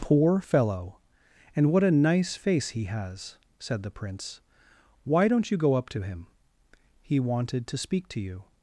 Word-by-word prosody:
"Poor 160 +6 +4
fellow! 105 - 0 0.6
and 150 0 +4
what 190 +3 +4
a 195 - +5
nice 165 +5 +3
face 175 - 0
he 115 -2 -5
has!" 95 -2 -9 0.2
said 105 -4 -6
the 105 - -9
prince. 95 0 -11 0.6
"Why 170 - +4
don't 230 -1 +1
you 205 - +1
go 150 -6 +3
up 125 -1 -1
to 110 - -6
him? 90 -3 -10 0.8
He 145 - 0
wanted 120 0 -2
to 140 - -6
speak 185 +8 -4
to 115 - -7
you." 95 0 -10
130 Hz, 175 wpm, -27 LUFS, 105-170 Hz, 0.8 s, a